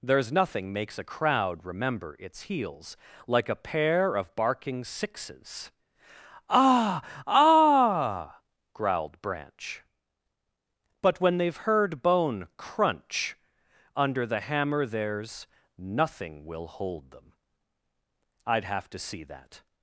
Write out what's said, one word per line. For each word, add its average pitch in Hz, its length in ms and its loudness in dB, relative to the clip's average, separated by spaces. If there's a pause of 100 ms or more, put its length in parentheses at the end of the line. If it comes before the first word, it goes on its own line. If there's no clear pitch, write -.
There's 127 280 2
nothing 107 420 0
makes 104 240 -4
a 104 60 -8
crowd 101 600 -2
remember 92 560 -6
its 92 240 -14
heels 95 540 -8 (300)
like 120 220 0
a 110 60 -2
pair 160 600 0
of 95 200 -4
barking 123 480 -2
sixes." - 880 -12 (800)
"Ah, 226 760 4
ah!" 247 1120 4 (340)
growled 87 480 -2
Branch. - 640 -10 (1160)
"But 185 180 4
when 180 180 4
they've 175 180 0
heard 208 460 0
bone 156 460 2 (100)
crunch - 800 -2 (580)
under 135 300 0
the 110 140 -2
hammer 147 460 -2
there's 107 600 -6 (300)
nothing 92 680 -4
will 82 220 -10
hold 80 440 -8
them." 80 220 -20 (1120)
"I'd 113 180 0
have 98 260 -6
to 95 80 -12
see 85 260 -12
that." 67 380 -20 (200)